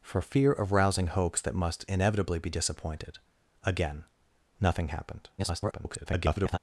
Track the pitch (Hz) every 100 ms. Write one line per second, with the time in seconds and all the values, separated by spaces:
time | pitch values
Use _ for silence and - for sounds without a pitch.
0 | - 98 - 139 139 - 98 101 98 95
1 | 87 98 87 - - 92 87 - - 95
2 | 98 104 90 85 78 80 - - 82 78
3 | - - _ _ _ _ - 90 80 73
4 | - _ _ _ _ _ 92 82 80 78
5 | - - - - 95 85 - - - -
6 | - 90 80 - 98 -